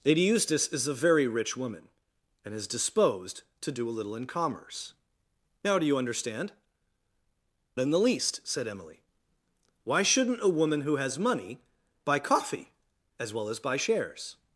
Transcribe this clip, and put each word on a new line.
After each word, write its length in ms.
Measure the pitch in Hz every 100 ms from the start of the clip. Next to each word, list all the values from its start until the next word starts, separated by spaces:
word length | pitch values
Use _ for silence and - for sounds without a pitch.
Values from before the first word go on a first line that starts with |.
Lady 180 | 143 156
Eustace 460 | 185 220 - 151 -
is 180 | 151 131
a 80 |
very 320 | 131 165 160 131
rich 280 | 113 107
woman, 280 | 127 127 92 - _ _ _ _ _
and 120 | 104
is 100 | 107
disposed 800 | 95 117 - 214 185 98 92 - _ _
to 100 | -
do 160 | 127 117
a 60 |
little 220 | 113 104
in 100 | 110
commerce. 720 | 127 175 160 98 - - - _ _ _ _ _ _ _
Now 140 | 202 196
do 80 |
you 100 | 156
understand?" 580 | 135 127 117 120 110 202 - _ _ _ _ _ _ _ _ _ _ _ -
"In 100 | 131
the 80 | 165
least," 440 | 240 190 - -
said 240 | - 151 113
Emily. 340 | 101 80 80 _ _ _ _ _ _ _ _
"Why 200 | - 156
shouldn't 400 | 196 262 247 247
a 120 | 202 156
woman 260 | 156 151
who 160 | 139 143
has 200 | 135 123
money 460 | 226 180 92 123 _ _ _ _
buy 160 | - 143
coffee 540 | - 285 - - - _ _ _ _ -
as 160 | 113
well 160 | 110 107
as 80 | 113
buy 180 | 139 135
shares?" 600 | - 214 95 - - - _